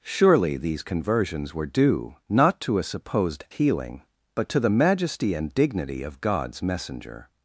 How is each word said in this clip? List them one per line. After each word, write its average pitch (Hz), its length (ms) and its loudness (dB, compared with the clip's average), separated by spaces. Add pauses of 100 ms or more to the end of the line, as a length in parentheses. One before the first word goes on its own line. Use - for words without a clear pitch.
Surely 113 540 4
these 78 260 -4
conversions 85 680 -2
were 80 120 -4
due, 76 500 0 (120)
not 139 340 2
to 110 160 -2
a 90 60 0
supposed 85 640 -4
healing, 71 540 -2 (320)
but - 160 -4
to 147 100 2
the 113 100 2
'majesty 151 640 2
and 78 200 -4
dignity' 78 500 0
of 71 160 -10
God's 78 420 -4
Messenger. 60 680 -6 (140)